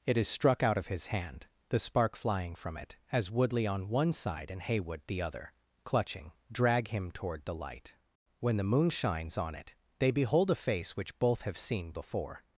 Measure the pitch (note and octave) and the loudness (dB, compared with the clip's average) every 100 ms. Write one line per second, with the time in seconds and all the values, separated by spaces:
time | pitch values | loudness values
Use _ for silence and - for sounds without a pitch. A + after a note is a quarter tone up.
0 | - A#2 G#2+ - C#3+ B2+ B2 G#2 - F2+ | 2 2 2 4 4 6 4 2 0 -4
1 | - G2+ F2 C2 - _ _ A2+ - B2+ | -2 -2 -4 -10 -16 _ _ 0 2 2
2 | A2+ - A#2 G2 F2 E2+ F2+ D#2+ - - | 2 0 -2 0 -2 -6 -8 -8 -12 -18
3 | _ B2+ G2+ A2+ B2 A#2+ G#2+ G2 G2 A#2+ | _ -2 0 2 2 2 2 0 0 2
4 | E3 D#3 G2+ D#2+ D#2 F#2+ - A2+ E2 D#2+ | 2 2 -2 -4 -6 -8 0 0 0 -6
5 | - F#2 E2+ A#1+ - _ _ _ - B2 | -4 -4 -2 -6 -12 _ _ _ 0 0
6 | - F2+ D#2 - _ A#2+ B2 B2 A2+ A2 | 0 -6 -12 -20 _ 2 4 4 0 -4
7 | F2+ - F#2 D#2 - E2 C#2+ - - _ | -4 -4 -6 -6 -6 -6 -6 -10 -16 _
8 | _ _ _ _ A#2+ G#2+ G2 B2+ E3+ - | _ _ _ _ 0 2 4 4 4 2
9 | A2 D#2+ E2 G2+ E2 D2+ - _ _ _ | 0 -2 -4 -4 -4 -6 -14 _ _ _
10 | C3 B2+ A#2+ D#3 F#3+ - - G2 - - | 2 2 2 2 2 0 0 -2 -2 -6
11 | F#2+ - B2 A#2+ G#2 - - G#2+ E2+ D2+ | -8 0 2 2 -2 -4 -2 -2 -4 -10
12 | - G#2 D2 - _ _ | -6 -4 -4 -10 _ _